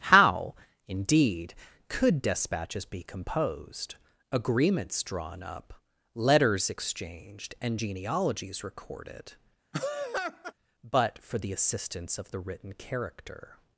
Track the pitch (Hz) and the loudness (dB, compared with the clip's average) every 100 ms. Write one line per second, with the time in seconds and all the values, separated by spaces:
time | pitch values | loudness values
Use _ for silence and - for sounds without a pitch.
0 | - 190 160 87 87 - - _ - 95 | 10 10 10 4 -6 -12 -20 _ -8 -4
1 | 98 156 127 82 85 - - _ _ - | 4 6 6 2 -8 -14 -20 _ _ 2
2 | 254 151 107 90 - 85 82 101 - 90 | 4 4 2 -2 -2 -4 -4 -6 -6 -10
3 | - 95 - 156 135 73 73 - - - | -8 -8 -4 0 0 -2 -10 -12 -12 -14
4 | _ _ _ 131 113 117 165 180 87 - | _ _ _ -2 2 4 4 2 -2 -6
5 | - 90 80 87 87 85 _ - _ _ | -6 -6 -6 -10 -10 -12 _ -20 _ _
6 | _ 117 117 147 127 98 - 98 - - | _ 0 6 6 6 4 0 -4 -8 -8
7 | 85 85 95 101 - - 123 113 110 95 | -10 -12 -16 -14 -14 -6 -4 -2 -2 -4
8 | 98 160 180 110 95 92 98 - - - | -2 0 0 -2 -6 -8 -10 -12 -12 -12
9 | - - - - _ _ _ - 554 587 | -12 -14 -16 -20 _ _ _ -6 -4 -4
10 | 539 466 359 - 349 _ _ _ 120 135 | -4 -4 -6 -10 -16 _ _ _ 0 0
11 | 113 - - 117 98 92 - - - 90 | 0 -4 -8 -6 -4 -4 -4 -4 -6 -10
12 | 87 - 104 95 98 90 101 - - 127 | -8 -10 -8 -10 -8 -10 -12 -14 -8 -6
13 | 95 - - - - - _ | -6 -10 -16 -16 -18 -20 _